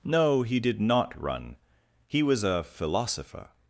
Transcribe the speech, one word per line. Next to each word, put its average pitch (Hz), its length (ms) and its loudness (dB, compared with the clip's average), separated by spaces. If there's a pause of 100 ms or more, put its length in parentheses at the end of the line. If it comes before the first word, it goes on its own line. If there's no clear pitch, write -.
No, 156 380 4
he 120 180 0
did 117 220 0
not 117 380 2
run; 64 380 -8 (500)
he 147 140 0
was 135 200 2
a 92 220 0
philosopher. - 840 -6 (180)